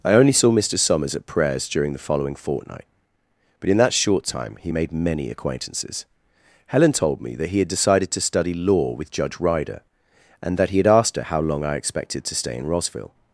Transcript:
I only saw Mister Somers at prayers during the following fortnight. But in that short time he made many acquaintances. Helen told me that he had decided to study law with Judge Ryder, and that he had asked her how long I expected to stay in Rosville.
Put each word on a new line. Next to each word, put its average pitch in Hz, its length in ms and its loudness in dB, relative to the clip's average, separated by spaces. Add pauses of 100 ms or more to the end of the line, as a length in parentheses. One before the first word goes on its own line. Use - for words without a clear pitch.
I 92 100 4
only 135 180 8
saw 123 200 4
Mister 107 260 0
Somers 76 360 0
at - 140 -8
prayers 71 420 -2
during 73 240 -2
the 67 120 -12
following 71 280 -2
fortnight. 64 520 -8 (720)
But 85 100 -2
in 98 80 6
that 120 160 4
short - 320 0
time 57 340 -8
he 85 120 -6
made 80 240 -2
many 80 360 -2
acquaintances. - 760 -8 (640)
Helen 147 260 4
told 71 280 -2
me 60 140 -10
that 80 140 -4
he 98 100 0
had 90 80 2
decided 95 440 2
to 95 100 -4
study 87 320 -2
law 85 400 0
with 67 180 -10
Judge 71 280 -4
Ryder, 80 420 -2 (600)
and 90 160 -2
that 90 120 2
he 95 80 0
had 95 100 4
asked 110 300 4
her 64 60 -6
how 78 180 -2
long 76 240 -2
I 73 100 -2
expected - 500 -6
to - 100 -8
stay 60 200 -6
in 64 100 -8
Rosville. 80 480 -4 (200)